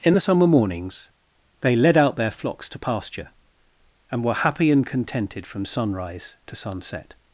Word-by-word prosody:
In 170 +1 +6
the 195 - +5
summer 180 -2 +4
mornings 95 - +1 0.5
they 125 -2 +3
led 165 +7 +6
out 145 -4 +5
their 110 -3 -1
flocks - - -8
to - - -11
pasture, - - -6 0.8
and 120 -2 -3
were 115 - 0
happy 160 0 +2
and 135 -2 +5
contented 120 -6 -5
from 100 -1 -7
sunrise 95 -6 -5
to - - -11
sunset. 95 -2 -8
120 Hz, 165 wpm, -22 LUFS, 100-155 Hz, 0.8 s, In